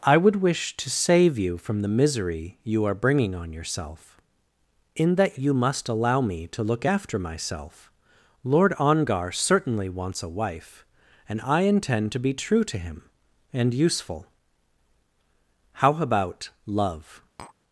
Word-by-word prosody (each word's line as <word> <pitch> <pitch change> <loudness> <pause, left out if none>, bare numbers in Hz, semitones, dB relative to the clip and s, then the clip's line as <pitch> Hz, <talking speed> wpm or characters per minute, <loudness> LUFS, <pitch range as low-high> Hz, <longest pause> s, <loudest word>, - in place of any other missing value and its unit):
"I 140 +2 +7
would 205 +5 +5
wish 180 -4 0
to 135 - -5
save 175 +3 +5
you 90 -3 -3
from 105 +2 -4
the 100 +1 -1
misery 95 - 0
you 110 -1 0
are 100 -1 -1
bringing 125 -2 +2
on 85 -2 -10
yourself." 80 0 -9 0.8
"In 165 +3 +3
that 195 -5 +2
you 140 +2 +1
must 135 +1 0
allow 120 +3 +1
me 85 -9 -4
to 115 - -6
look 115 +2 -2
after 195 - -1
myself. 80 -3 -9 0.5
Lord 165 +9 +4
Ongar 140 - +2
certainly 120 - +1
wants 95 0 -7
a - - -8
wife, 90 -2 -8 0.4
and 110 +1 -5
I 145 +7 +2
intend 135 - +1
to 130 - -4
be 135 +2 0
true 215 +11 +1
to 115 - -7
him, 85 -3 -12 0.5
and 120 -1 0
useful." 165 +5 0 1.5
"How 135 +2 +4
about 105 - -2
love?" 100 -6 -4
120 Hz, 145 wpm, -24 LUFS, 95-145 Hz, 1.5 s, I